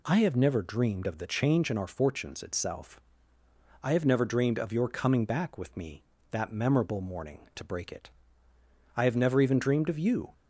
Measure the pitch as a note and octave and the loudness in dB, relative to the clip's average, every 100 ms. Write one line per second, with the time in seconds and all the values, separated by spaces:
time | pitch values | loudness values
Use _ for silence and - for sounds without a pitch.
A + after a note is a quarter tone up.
0 | - G3+ G#3 B2 C#3 B2+ F2 G#2+ A#2+ G2 | 4 4 4 4 4 2 -2 0 0 0
1 | F2+ D#2+ F2 - C#3+ D#3+ E3 A2 F#2+ - | -4 -6 -8 0 2 2 2 -2 -4 0
2 | C3+ C3 C#2+ C#2 - - F#2+ - - - | 0 0 -12 -12 -8 -4 -4 -6 -12 -20
3 | _ _ _ _ _ _ _ - C3+ E3 | _ _ _ _ _ _ _ -10 -2 2
4 | D3 B2+ A#2+ A#2+ B2 A2+ A2 A2+ B2 - | 4 2 2 2 0 0 -2 -2 -2 0
5 | C3 B2+ G#2+ B2+ F3+ - F#2 - E2 D2 | 2 2 2 -4 -4 -10 -12 -10 -12 -14
6 | _ _ _ A2 A2 G#2+ A#2+ C#3 G2 G#2 | _ _ _ -6 -4 -2 2 2 0 -6
7 | F#2 F2+ D#2 - - - D#2+ F2+ E2+ - | -6 -8 -10 -14 -18 -18 -10 -8 -8 -16
8 | - _ _ _ _ _ _ _ _ - | -18 _ _ _ _ _ _ _ _ 0
9 | B2 A#2+ B2+ C3 C3+ C3 C#3 D3 D#3 D3+ | 2 4 2 4 4 2 2 0 0 -2
10 | F#3 A#3+ - _ | 0 -2 -4 _